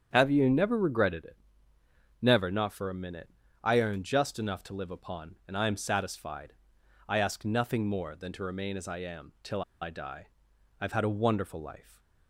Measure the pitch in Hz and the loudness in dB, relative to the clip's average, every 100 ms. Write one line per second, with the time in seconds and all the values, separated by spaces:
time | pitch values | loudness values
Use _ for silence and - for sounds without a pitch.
0 | _ 123 135 143 131 135 208 233 185 113 | _ 4 6 6 6 6 4 2 2 4
1 | 98 82 - - _ _ _ _ _ _ | 2 2 -12 -20 _ _ _ _ _ _
2 | _ _ 120 120 92 101 104 - 95 92 | _ _ 4 4 4 0 -2 -4 -6 -6
3 | 90 85 - _ _ _ 110 120 110 98 | -10 -12 -16 _ _ _ 2 4 4 -2
4 | 92 135 139 - 107 92 - 98 90 87 | 0 0 0 -2 -4 -4 -8 -8 -6 -8
5 | - 87 80 90 - 95 110 101 - 101 | -8 -10 -10 -18 -8 -2 0 -2 0 -2
6 | 95 - 80 73 73 _ _ _ _ _ | -2 -10 -10 -10 -14 _ _ _ _ _
7 | - 104 98 - 107 117 120 117 104 98 | -2 0 0 0 -2 0 0 0 0 -2
8 | 80 73 90 92 95 92 98 98 90 87 | -4 -8 -12 -6 -6 -4 -6 -6 -6 -6
9 | 87 82 69 _ - 104 90 _ 85 80 | -8 -10 -14 _ -8 -6 -6 _ -10 -8
10 | 69 69 - _ _ _ _ _ 101 113 | -10 -12 -16 _ _ _ _ _ -2 0
11 | 107 104 113 107 95 82 76 - - - | 0 2 2 2 -2 -8 -10 -14 -20 -20
12 | _ _ | _ _